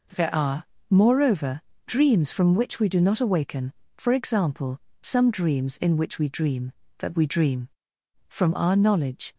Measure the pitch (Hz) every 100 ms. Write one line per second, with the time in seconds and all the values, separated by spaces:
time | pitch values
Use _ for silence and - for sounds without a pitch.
0 | _ - 165 160 143 143 - - _ 190
1 | 220 262 285 170 135 143 _ - - 247
2 | 294 208 147 - 175 180 240 - 208 180
3 | 180 220 233 180 147 135 127 - - _
4 | 240 254 - 214 165 - 131 131 - -
5 | - 247 247 214 170 139 131 - 175 156
6 | 160 - 147 - 156 131 127 - - _
7 | 175 170 151 170 151 127 123 _ _ _
8 | _ _ _ - 170 - 170 196 208 196
9 | 135 131 -